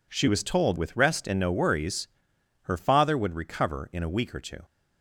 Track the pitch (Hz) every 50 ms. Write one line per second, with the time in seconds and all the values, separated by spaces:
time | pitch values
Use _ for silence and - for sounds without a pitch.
0 | _ _ - - - 123 101 - - - - 180 175 120 90 82 82 - - 113
1 | 131 156 156 - - - 98 95 92 90 90 107 175 170 101 78 76 80 - -
2 | - _ _ _ _ _ _ _ _ _ _ _ _ - 92 - - - 131 147
3 | 151 143 156 131 104 95 82 82 82 - - - 139 - 76 67 76 - - 87
4 | 82 80 87 113 123 - - - - - - - - _ _ _ _ _ _ _